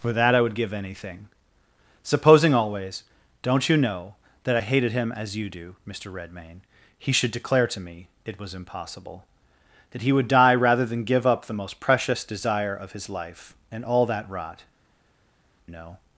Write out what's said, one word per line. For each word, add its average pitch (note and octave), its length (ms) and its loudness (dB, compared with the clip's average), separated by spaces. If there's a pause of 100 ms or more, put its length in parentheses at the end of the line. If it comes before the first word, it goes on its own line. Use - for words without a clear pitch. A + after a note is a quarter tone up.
For A#2 120 -2
that A#2 200 6
I B2 80 6
would A2 140 0
give A2 180 -4
anything G2 540 -10 (720)
supposing D3+ 540 6
always, G#2 480 -2 (400)
don't C3 260 0
you D#3+ 80 4
know? G2+ 380 -2 (280)
that B2 140 0
I A2+ 60 0
hated A#2+ 320 0
him A#2 200 -4
as G#2+ 220 -8
you G#2+ 140 -6
do F2+ 240 -14 (120)
Mister G2+ 240 -14
Redmain. F2 520 -14 (360)
He - 140 -4
should B2 200 0
declare A#2+ 360 0
to - 120 -10
me F2 280 -16 (160)
it G2 160 -12
was F#2+ 140 -12
impossible; F2+ 720 -14 (640)
that A2+ 100 -12
he C3+ 140 2
would C3 140 2
die B2+ 260 8
rather B2 320 4
than A#2 180 -4
give B2 220 2
up A#2+ 220 2
the G#2+ 120 -6
most - 220 -10
precious B2+ 420 0
desire G#2 500 -4
of G2 200 -12
his G2+ 160 -12
life F2 420 -10 (180)
and A2+ 140 -12
all B2 220 2
that G#2+ 240 -6
rot, F2 340 -10 (1040)
know. E2+ 280 -16 (200)